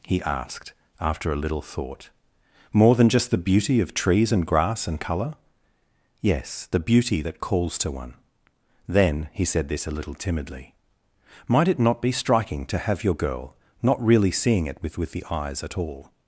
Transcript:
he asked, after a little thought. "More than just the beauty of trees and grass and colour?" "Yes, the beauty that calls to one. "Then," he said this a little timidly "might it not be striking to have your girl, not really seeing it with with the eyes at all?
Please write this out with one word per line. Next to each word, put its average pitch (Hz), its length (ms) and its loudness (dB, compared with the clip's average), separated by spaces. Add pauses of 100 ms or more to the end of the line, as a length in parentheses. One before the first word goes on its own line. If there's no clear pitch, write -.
he 90 200 -2
asked, - 500 -8 (260)
after 80 320 -2
a 73 40 -2
little 76 260 -4
thought. - 480 -12 (640)
"More 110 220 8
than 117 140 6
just 123 220 2
the 107 60 2
beauty 98 420 2
of 85 140 -2
trees 104 380 2
and 92 140 2
grass 82 420 0
and 80 120 -6
colour?" 104 360 -6 (880)
"Yes, - 500 -2
the 92 80 0
beauty 113 420 2
that 78 220 -8
calls 87 380 -2
to - 120 -2
one. 64 240 -10 (720)
"Then," 80 460 2
he 92 120 -2
said 76 240 -2
this 76 180 -6
a 80 40 -6
little 73 240 -8
timidly 69 600 -8 (720)
"might 151 220 4
it 190 100 0
not 117 220 2
be 123 100 0
striking 107 560 0
to 95 120 -2
have - 240 -2
your 95 120 2
girl, 65 400 -6 (260)
not 120 220 0
really 110 280 6
seeing 95 360 0
it 67 160 -10
with 80 140 -8
with 85 160 -6
the - 180 -8
eyes 73 320 -6
at - 140 -10
all? 76 340 -8 (160)